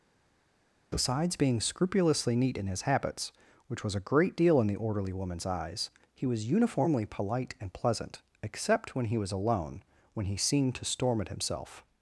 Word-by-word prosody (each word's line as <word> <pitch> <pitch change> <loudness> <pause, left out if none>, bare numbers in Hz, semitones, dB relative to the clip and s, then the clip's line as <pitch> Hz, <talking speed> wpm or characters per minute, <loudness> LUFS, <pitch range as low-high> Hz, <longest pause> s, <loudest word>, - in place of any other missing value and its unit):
Besides 160 +8 +1
being 130 -6 +2
scrupulously 170 - +3
neat 125 +1 +2
in 100 -1 -4
his 95 -1 -3
habits, - - 0 0.4
which - - -6
was 105 -2 -3
a 100 -2 -5
great 155 +7 +4
deal 170 -5 +7
in 115 - +3
the 100 - +1
orderly 105 -2 -3
woman's 90 -2 -6
eyes, 85 -3 -3 0.2
he - - -4
was 115 -4 -1
uniformly 170 - +3
polite 115 +5 -4
and 95 -3 -10
pleasant, - - -2 0.2
except 135 - -1
when 130 - 0
he 115 +1 -1
was 100 -3 -2
alone, 95 - -2 0.3
when 110 - -4
he 100 +1 -4
seemed 130 +5 +3
to - - -9
storm 125 -4 +1
at 95 - -5
himself. 100 - -5
115 Hz, 175 wpm, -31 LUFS, 100-135 Hz, 0.4 s, deal